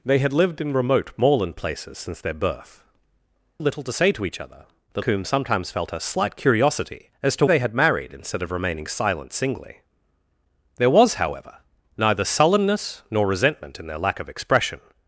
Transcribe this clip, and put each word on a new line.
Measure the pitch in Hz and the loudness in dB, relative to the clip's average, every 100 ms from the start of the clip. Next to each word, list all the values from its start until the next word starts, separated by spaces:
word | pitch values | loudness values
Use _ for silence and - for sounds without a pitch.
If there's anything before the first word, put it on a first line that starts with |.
They | 123 135 | 2 2
had | 139 | 2
lived | 143 185 156 | 2 0 0
in | 147 | -4
remote | 135 123 131 - | -2 2 0 0
moorland | - 127 139 90 | 2 4 4 0
places | - 85 73 - - | -4 -6 -6 -10 -12
since | - 85 | -10 -8
their | 95 | -8
birth. | 78 92 67 - - _ _ _ _ _ _ _ _ | -2 -2 -4 -14 -20 _ _ _ _ _ _ _ _
Little | 147 147 | -4 -2
to | 131 | -8
say | - 185 | 0 0
to | 151 | 2
each | 92 - | -6 -6
other | 67 - - _ _ | -14 -16 -20 _ _
that | - | -4
Coombe | 110 98 92 | -2 -2 0
sometimes | 139 135 104 87 | -2 0 -2 -2
felt | 95 85 | -6 -6
a | 85 | -6
slight | - 180 202 - | -6 -4 -4 0
curiosity | 143 110 139 - 92 - _ _ | 2 4 2 0 -8 -10 _ _
as | 135 - | -4 2
to | 151 | 2
they | 160 | 2
had | 120 | 2
married | 117 156 95 65 | 2 2 2 -6
instead | 69 - 95 | -14 -8 -6
of | 85 | -4
remaining | 90 92 80 76 | -2 -2 -4 -8
silent | - 107 82 64 | -2 -2 -2 -6
singly. | - 135 123 - - _ _ _ _ _ _ _ _ _ - | -4 -4 -4 -10 -20 _ _ _ _ _ _ _ _ _ 0
There | 123 | 6
was | 170 240 | 8 6
however | - 82 - - - _ _ _ - | 4 -4 -4 -14 -20 _ _ _ 0
neither | 110 101 | 2 2
sullenness | 98 - 156 208 196 208 - - _ | 0 4 4 6 2 0 -6 -14 _
nor | 107 101 | 0 2
resentment | 95 131 151 71 - | 2 2 0 -14 -12
in | 82 | -10
their | 78 | -4
lack | 95 - | -4 -4
of | 78 | -10
expression. | - - 127 - 73 _ _ | -12 0 2 2 -8 _ _